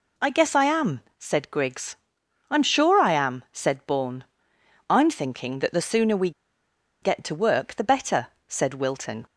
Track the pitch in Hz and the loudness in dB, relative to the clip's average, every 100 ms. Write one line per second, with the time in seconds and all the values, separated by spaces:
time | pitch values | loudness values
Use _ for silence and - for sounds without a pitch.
0 | _ _ 269 294 311 285 277 320 254 131 | _ _ -2 2 2 4 2 2 -2 -4
1 | _ _ - 151 - 147 131 131 - - | _ _ -4 -4 -2 -4 -4 -4 -12 -14
2 | _ _ _ _ _ 302 269 - 311 392 | _ _ _ _ _ 0 2 4 4 4
3 | 247 151 135 127 _ - 151 135 - 139 | 4 2 0 -4 _ -4 -2 -2 -2 -2
4 | 127 127 - _ _ _ _ _ - 202 | -2 -8 -14 _ _ _ _ _ 0 2
5 | 320 - 131 123 127 135 - 175 - 226 | 4 0 -6 -6 -8 -4 -2 -2 0 0
6 | 226 202 180 - _ _ _ _ _ _ | 2 2 0 -4 _ _ _ _ _ _
7 | 196 - - 156 220 131 - - 220 262 | -4 -4 -6 -2 2 2 -2 -6 0 0
8 | - 151 117 _ _ - 135 131 135 135 | 2 -2 -4 _ _ -2 -2 0 -4 -4
9 | - 110 - | -8 -10 -12